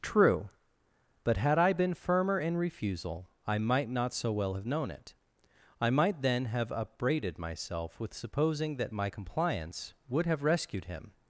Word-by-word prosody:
"True; -, -, +5 dB, 0.7 s
but 115 Hz, -1 st, +3 dB
had 150 Hz, +3 st, +4 dB
I 180 Hz, +3 st, +7 dB
been 180 Hz, -1 st, +2 dB
firmer 185 Hz, +2 st, +2 dB
in 165 Hz, +2 st, 0 dB
refusal, 95 Hz, -, -3 dB, 0.2 s
I 105 Hz, 0 st, +1 dB
might 120 Hz, +4 st, +2 dB
not 125 Hz, 0 st, -1 dB
so 115 Hz, -, 0 dB
well 100 Hz, -2 st, -1 dB
have 95 Hz, +3 st, -7 dB
known 145 Hz, +3 st, -1 dB
it; -, -, -14 dB, 0.7 s
I 115 Hz, 0 st, +3 dB
might 150 Hz, +4 st, +3 dB
then 130 Hz, -1 st, +2 dB
have 115 Hz, 0 st, -2 dB
upbraided 115 Hz, -, -1 dB
myself 85 Hz, 0 st, -6 dB
with 115 Hz, -2 st, -7 dB
supposing 150 Hz, +5 st, -1 dB
that 125 Hz, -1 st, -3 dB
my 100 Hz, -1 st, -2 dB
compliance 95 Hz, -, -3 dB, 0.2 s
would 160 Hz, +7 st, +1 dB
have 160 Hz, -4 st, 0 dB
rescued 150 Hz, -, +1 dB
him." 90 Hz, -3 st, -10 dB
125 Hz, 165 wpm, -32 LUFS, 100-155 Hz, 0.7 s, I